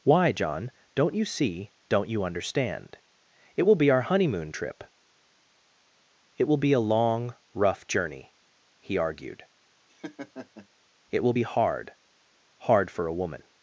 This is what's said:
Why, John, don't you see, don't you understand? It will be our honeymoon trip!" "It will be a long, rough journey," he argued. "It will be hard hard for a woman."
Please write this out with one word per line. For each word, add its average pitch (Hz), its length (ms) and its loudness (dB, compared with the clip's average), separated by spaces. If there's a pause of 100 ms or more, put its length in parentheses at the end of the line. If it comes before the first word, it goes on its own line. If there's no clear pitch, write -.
Why, 160 280 6
John, 90 400 -4 (240)
don't 143 180 2
you 214 120 -2
see, 98 460 -4 (160)
don't 101 220 0
you 110 140 -2
understand? 87 760 -6 (580)
It - 80 0
will 202 120 6
be 147 160 4
our 131 100 4
honeymoon 117 500 0
trip!" - 320 -10 (1600)
"It 123 60 2
will 151 120 2
be 143 160 2
a 117 160 2
long, 117 460 0 (180)
rough 95 320 0
journey," 78 500 -4 (440)
he 98 180 -4
argued. 78 460 -4 (1700)
"It - 140 -2
will 120 100 0
be 120 120 0
hard 87 500 -2 (720)
hard 101 280 2
for 85 160 -4
a 82 80 -4
woman." 85 300 -6 (180)